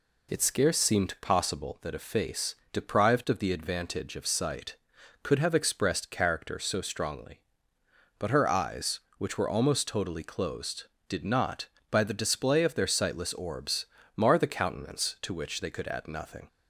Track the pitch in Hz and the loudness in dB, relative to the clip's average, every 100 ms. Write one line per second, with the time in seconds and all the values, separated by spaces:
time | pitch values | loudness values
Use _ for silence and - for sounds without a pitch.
0 | _ _ _ - - - 147 165 - 104 | _ _ _ 0 0 4 4 4 4 4
1 | 92 - - 92 - 73 73 - 85 78 | 2 -4 2 2 2 -4 -8 -8 -8 -8
2 | - 110 92 - - - _ 104 - 110 | -4 -2 -2 -4 -6 -8 _ -6 2 6
3 | 107 123 - 117 95 87 78 87 - 87 | 8 6 2 0 0 0 -2 -4 -4 -6
4 | - - - - 82 69 - - _ - | -6 -8 -4 -2 -2 -4 -10 -16 _ -20
5 | - _ - 135 170 160 - - 98 - | -20 _ 0 2 4 2 0 2 0 0
6 | - - 90 80 - 87 - 98 - - | -6 0 0 0 -6 -6 -4 -4 -4 -4
7 | 80 69 55 - _ _ _ _ _ _ | -4 -4 -12 -20 _ _ _ _ _ _
8 | _ _ 104 143 120 92 64 60 - - | _ _ 2 4 4 2 0 -4 -6 -6
9 | _ _ 98 - 104 104 131 - - 107 | _ _ -6 -2 0 4 4 2 0 -2
10 | 87 80 - - 90 62 - - - _ | -2 -4 -6 -4 -4 -4 -8 -10 -14 _
11 | _ 95 92 127 107 - - _ _ 110 | _ -6 0 0 0 -4 -14 _ _ 2
12 | 107 101 107 - 131 151 165 - 95 - | 2 -2 -2 0 2 4 4 2 0 2
13 | 92 71 87 - 87 67 71 - - - | 0 -2 -6 -4 -6 -6 -4 -4 -4 -18
14 | - - 110 165 156 - 90 - - - | -12 2 6 6 2 0 -2 -4 -12 -4
15 | - - - 85 73 - 87 - - 64 | -4 -4 -8 -6 -6 -6 -6 -6 -6 -8
16 | - 78 76 - - _ | -6 -10 -8 -14 -16 _